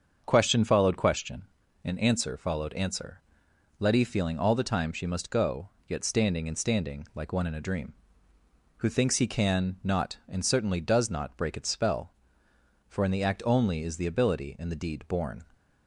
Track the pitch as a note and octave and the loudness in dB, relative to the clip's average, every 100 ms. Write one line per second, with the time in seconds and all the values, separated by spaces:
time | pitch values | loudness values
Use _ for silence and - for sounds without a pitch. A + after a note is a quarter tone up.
0 | _ _ - B2 - B2 G#2+ G#2+ F#2+ F2+ | _ _ 4 4 6 2 6 6 6 4
1 | F#2 D#2 - C2 - _ _ _ - F2+ | 0 0 -6 -12 -16 _ _ _ -8 0
2 | A2+ A2+ - - F2+ D#2 D#2 - F#2 - | 2 2 -2 -4 -4 -2 -4 -4 -4 -4
3 | - - _ _ _ _ _ _ G#2 A#2 | -10 -16 _ _ _ _ _ _ 2 4
4 | A#2+ G#2 E2+ D#2+ G2+ A#2 B2+ G2+ D#2+ - | 2 0 -2 0 2 2 0 0 0 -4
5 | F2+ F2 - A#2 E2+ C2 F#2+ _ _ E2 | -4 -4 -2 0 0 -2 -10 _ _ -6
6 | - A#2 G#2+ E2 D#2+ D#2+ - A2 D2+ C#2+ | -2 0 2 0 -4 -4 0 0 -2 -8
7 | D#2+ - D#2 F2+ F2 D#2 D2 F#2 - - | -12 -10 -4 -2 -2 -4 -4 -6 -6 -16
8 | _ _ _ _ _ _ _ _ A2+ B2+ | _ _ _ _ _ _ _ _ -2 2
9 | B2+ - A#2+ - G2+ F#2 F#2 F#2 F#2+ F#2+ | 0 2 0 2 2 2 0 -2 0 0
10 | - - - F#2 - C3 G#2 F2+ D#2+ A#2 | 0 -8 -8 -4 0 0 0 -2 2 2
11 | G#2+ D#2+ D2 - D#2+ - - - A2 C2+ | 2 -4 -6 -4 -6 -4 -8 -2 -2 -2
12 | - _ _ _ _ _ _ _ _ - | -6 _ _ _ _ _ _ _ _ 0
13 | F#2+ F#2+ G2 F#2+ A#2+ B2 A2+ D#2+ E2 E2 | 0 2 0 0 2 2 2 0 -4 -4
14 | F2 E2 A#2+ D#2 C#2 - E2+ D#2+ F2 D2+ | -2 2 2 0 -6 -8 -6 -4 -4 -6
15 | - F2+ D#2 A1 - _ _ _ | -4 -4 -4 -8 -18 _ _ _